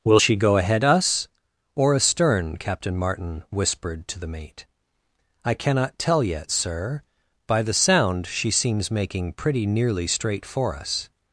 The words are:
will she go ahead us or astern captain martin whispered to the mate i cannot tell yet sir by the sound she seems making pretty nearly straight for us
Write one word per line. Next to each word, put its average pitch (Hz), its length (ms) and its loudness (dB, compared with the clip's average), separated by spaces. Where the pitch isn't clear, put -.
will 110 160 8
she 110 200 4
go 101 200 4
ahead 110 280 2
us 170 420 2
or 143 180 4
astern 104 640 2
captain 92 400 -4
martin 90 540 -4
whispered 87 580 -4
to - 120 -10
the 85 80 -8
mate 80 360 -12
i 117 100 0
cannot 135 440 -2
tell 160 240 2
yet 80 300 -4
sir 95 500 -4
by 113 140 2
the 107 100 -2
sound 101 540 2
she - 240 -4
seems 107 420 0
making 92 400 -2
pretty 127 340 -2
nearly 104 400 0
straight 104 380 -4
for 107 320 -2
us - 320 -8